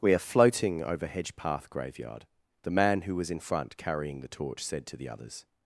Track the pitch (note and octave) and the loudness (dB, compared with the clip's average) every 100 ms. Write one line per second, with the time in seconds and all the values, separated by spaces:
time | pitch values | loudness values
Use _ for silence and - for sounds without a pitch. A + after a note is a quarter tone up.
0 | G2+ F2+ - A#2+ A#2+ - G#2 E2 D#2 E2+ | 6 4 4 6 6 6 0 0 -2 -4
1 | E2 F#2 E2 - E2+ C#2+ - C#2+ C2+ - | -4 -4 -6 -6 -4 -4 -4 -6 -6 -8
2 | A#1 A1+ - _ _ _ E2+ F#2 G2+ G2 | -10 -10 -16 _ _ _ 0 4 6 4
3 | F#2 F2+ E2+ E2+ - D#2+ C2+ - F2 D2+ | 0 -2 -2 -4 -2 -4 -4 -6 -4 -2
4 | D2 C#2 B1+ - C#2 - - D2+ B1+ B1+ | -4 -8 -12 -6 -6 -6 -6 -6 -8 -12
5 | C2 G#1+ A#1 - _ _ | -10 -12 -14 -16 _ _